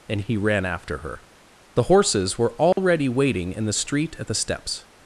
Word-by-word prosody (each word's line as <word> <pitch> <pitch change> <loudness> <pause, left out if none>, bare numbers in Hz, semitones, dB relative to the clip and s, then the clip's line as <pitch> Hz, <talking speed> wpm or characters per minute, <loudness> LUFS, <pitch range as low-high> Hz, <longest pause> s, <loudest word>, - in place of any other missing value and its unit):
And 105 -1 -3
he 110 +3 -3
ran 105 -1 +1
after 85 -2 -6
her. - - -12 0.5
The 120 - +3
horses 150 - +4
were 115 0 0
already 175 -2 +3
waiting 120 -9 0
in 110 +2 -5
the 105 - -2
street 145 +8 -1
at - - -9
the 110 - -4
steps. - - -3
115 Hz, 190 wpm, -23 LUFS, 100-150 Hz, 0.5 s, horses